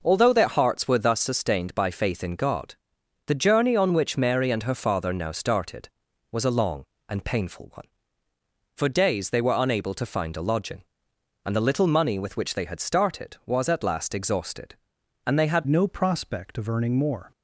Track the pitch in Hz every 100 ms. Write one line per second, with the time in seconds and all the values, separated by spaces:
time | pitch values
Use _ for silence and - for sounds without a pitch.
0 | 156 190 240 240 196 - 123 - - 123
1 | 113 113 - 131 - 98 87 - 95 -
2 | 101 85 87 87 139 92 - - _ _
3 | _ _ - 143 190 220 247 226 190 170
4 | 143 - 123 127 131 113 113 131 113 95
5 | 90 92 80 80 - 107 87 - - _
6 | _ _ _ 113 123 120 98 71 - _
7 | - 101 - 120 90 - - - - _
8 | _ _ _ _ _ _ _ - 143 131
9 | 190 107 95 120 120 110 131 110 98 95
10 | 120 - 82 80 90 113 - 92 _ _
11 | _ _ _ _ - 104 117 139 185 156
12 | 151 98 98 - 98 - 82 87 - 175
13 | 202 - - - - 127 131 170 98 82
14 | - 104 95 98 - - - - _ _
15 | _ _ - 143 156 170 139 156 196 -
16 | 185 170 - 95 90 - 107 113 117 123
17 | 147 107 - _